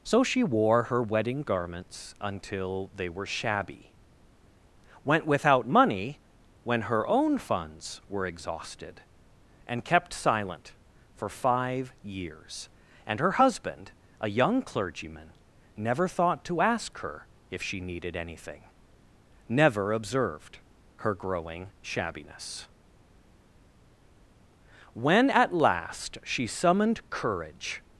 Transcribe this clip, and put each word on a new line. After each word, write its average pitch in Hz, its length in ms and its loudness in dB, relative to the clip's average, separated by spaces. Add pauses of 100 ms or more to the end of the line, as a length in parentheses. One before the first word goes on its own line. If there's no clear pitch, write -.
So 240 200 4
she 254 200 2
wore 113 400 4
her 120 180 0
wedding 113 420 0
garments 87 760 -6
until 95 760 -6
they 92 160 -6
were 92 180 -8
shabby, - 680 -4 (1080)
went 147 220 2
without 139 420 4
money 143 520 2 (440)
when 117 200 2
her 110 240 0
own 285 300 2
funds 80 720 -6
were 98 180 -4
exhausted, 80 760 -10 (680)
and 120 180 -6
kept - 280 2
silent 104 600 -2 (380)
for 104 160 -6
five 127 720 -2
years, 87 680 -10 (360)
and 110 140 -4
her 170 140 0
husband, 98 600 0 (260)
a 110 100 -2
young 139 340 4
clergyman, 80 680 -6 (440)
never 123 300 0
thought 175 380 0
to 170 160 -2
ask 220 380 0
her 76 280 -10 (220)
if 92 120 -6
she - 180 -6
needed 87 360 -6
anything, 82 520 -10 (800)
never 113 440 4
observed 110 680 -2 (380)
her 107 160 0
growing 90 680 -6
shabbiness. - 880 -8 (2250)
When 185 360 4
at 233 260 4
last 95 720 2
she - 240 -4
summoned 202 640 2
courage - 720 -6 (160)